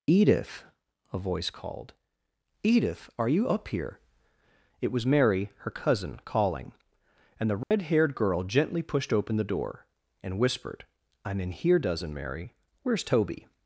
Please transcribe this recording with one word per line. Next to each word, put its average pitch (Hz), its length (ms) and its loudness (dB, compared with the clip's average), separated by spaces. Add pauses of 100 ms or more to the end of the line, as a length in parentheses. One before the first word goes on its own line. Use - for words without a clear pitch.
"Edith!" 151 560 4 (500)
a 95 60 -4
voice 90 300 -4
called. - 440 -12 (680)
"Edith, 185 460 0 (100)
are 113 100 0
you 196 180 2
up - 200 -2
here?" 76 320 -6 (800)
It 107 100 -2
was 117 140 -2
Mary, 117 520 4
her - 140 -8
cousin, 95 540 -2
calling, 95 480 -2 (680)
and 110 120 0
the 101 60 2
red 202 260 0
haired 156 320 2
girl 92 300 0
gently 143 380 0
pushed - 300 -2
open 107 240 2
the 107 80 0
door, 78 420 -4 (360)
and 95 160 -6
whispered. - 460 -2 (400)
"I'm 98 160 -2
in 92 100 -4
here, 175 280 2
dozen 85 360 -2
Mary. 71 400 -8 (300)
Where's 240 200 -2
Toby?" - 440 0 (200)